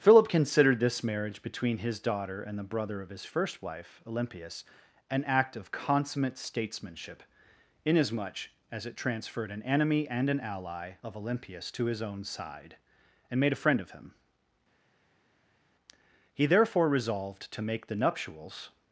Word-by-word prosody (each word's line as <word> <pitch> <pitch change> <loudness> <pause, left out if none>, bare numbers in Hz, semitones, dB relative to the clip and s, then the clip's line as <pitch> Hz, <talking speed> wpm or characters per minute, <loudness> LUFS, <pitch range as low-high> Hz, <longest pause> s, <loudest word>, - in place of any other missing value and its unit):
Philip 220 +1 +11
considered 145 -5 +6
this 120 0 +2
marriage 105 -2 -3
between 120 -2 -2
his 115 -3 -3
daughter 100 -1 -3
and 105 0 -7
the 100 - -6
brother 105 -1 -4
of 95 - -13
his 95 -1 -10
first - - -2
wife, - - -10
Olympias, 115 -8 -6 0.5
an 135 +1 0
act 130 -2 +3
of 95 -4 -13
consummate 140 -2 0
statesmanship, 110 -7 -6 0.6
inasmuch 115 - +1 0.2
as 110 0 -6
it 120 - -9
transferred 110 -3 -4
an 105 +1 -8
enemy 150 +3 +3
and 125 +3 0
an 140 0 +2
ally 90 -5 -7
of 110 -3 -10
Olympias 105 -6 -6
to 120 - -1
his 115 -2 -2
own 100 -2 -6
side 100 - -9 0.6
and 125 +2 +2
made 145 0 +5
a - - -5
friend - - +5
of - - -13
him. - - -17 2.2
He 145 - +3
therefore 180 -2 +6
resolved 100 -7 -2
to 105 - -7
make 110 +1 -3
the 110 - -4
nuptials 80 -6 -2
115 Hz, 150 wpm, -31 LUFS, 100-135 Hz, 2.2 s, Philip